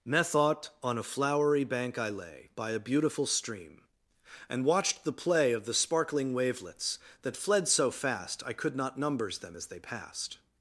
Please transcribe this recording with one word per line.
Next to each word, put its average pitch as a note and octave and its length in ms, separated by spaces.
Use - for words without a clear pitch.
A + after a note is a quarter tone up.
Methought, D3+ 680
on B2 160
a A2 60
flowery D3 600
bank B2 360
I A2+ 100
lay, E2+ 460
By A2 160
a A2 80
beautiful C3+ 480
stream; E2 560
and B2+ 160
watched F3 380
the D3 100
play D#3 400
Of G#2+ 120
the A#2 80
sparkling D3 600
wavelets, B2+ 640
that B2+ 160
fled G3 300
so C3+ 240
fast, A#2 540
I B2+ 80
could D#3 220
not C3+ 220
numbers C3 420
them F2 180
as E2+ 120
they F2 140
passed. - 580